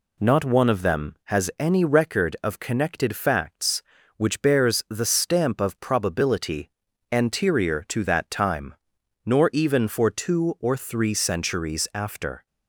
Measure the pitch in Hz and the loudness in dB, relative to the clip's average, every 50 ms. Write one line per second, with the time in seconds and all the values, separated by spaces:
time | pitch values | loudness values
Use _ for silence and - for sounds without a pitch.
0 | _ _ _ _ 104 110 135 156 143 135 120 127 123 120 110 90 92 90 80 76 | _ _ _ _ 2 2 2 2 2 2 2 4 4 4 2 2 2 0 0 0
1 | 76 73 - _ _ - 104 101 92 87 - - 139 165 185 190 175 151 139 156 | -4 -8 -12 _ _ -2 0 0 0 -2 -4 -4 0 0 2 2 2 4 4 4
2 | 160 _ - 107 87 80 76 - - 107 - _ - - 120 123 147 160 - - | 4 _ 0 0 0 0 -2 -4 -6 -6 -6 _ -6 -4 -2 -2 -2 -4 -2 -4
3 | 139 117 101 - - 151 131 95 78 - _ _ - - - - _ _ _ _ | -4 -4 -4 -2 -2 0 0 0 -2 -4 _ _ -4 -4 -4 -4 _ _ _ _
4 | _ _ _ _ 107 110 - - - 143 143 139 127 120 110 - - _ 110 104 | _ _ _ _ -2 -2 -2 2 2 2 4 4 4 2 2 0 -6 _ -6 -4
5 | 117 - - - - _ 170 175 165 131 107 - 101 98 - _ - - 135 120 | -2 0 0 0 0 _ 2 2 2 0 0 0 -2 -2 -2 _ -6 -2 -2 0
6 | 98 95 82 - 139 135 113 90 - - 80 73 73 _ _ _ _ _ _ _ | 0 -2 0 0 2 2 2 0 -2 -4 -6 -6 -6 _ _ _ _ _ _ _
7 | _ _ 120 120 120 117 - - 196 190 170 123 92 82 78 76 76 - - 113 | _ _ 0 0 0 0 0 0 0 2 2 2 2 2 0 -2 -4 -4 -4 -4
8 | 98 92 87 80 - _ - - 104 98 85 73 71 67 - _ _ _ _ _ | 0 0 0 0 -2 _ -4 -2 0 0 0 -4 -6 -12 -18 _ _ _ _ _
9 | _ _ _ _ _ 107 120 139 160 - - 147 156 151 139 127 113 104 - - | _ _ _ _ _ 0 2 4 4 2 2 0 0 2 2 2 0 0 0 0
10 | 117 107 - - - - 175 165 165 170 165 _ - 120 131 127 - - - 113 | 0 0 0 -2 -4 -2 0 0 0 -2 -4 _ -2 -2 -2 -2 -6 -6 -2 -2
11 | 113 107 107 - - - 92 85 82 - - 87 82 78 78 80 - - - 104 | 0 0 0 -2 -2 -2 -2 -2 -4 -4 -4 -4 -4 -4 -4 -4 -6 -6 -6 -6
12 | 104 104 - - - 73 65 62 _ _ _ _ _ | -6 -6 -8 -8 -8 -8 -8 -10 _ _ _ _ _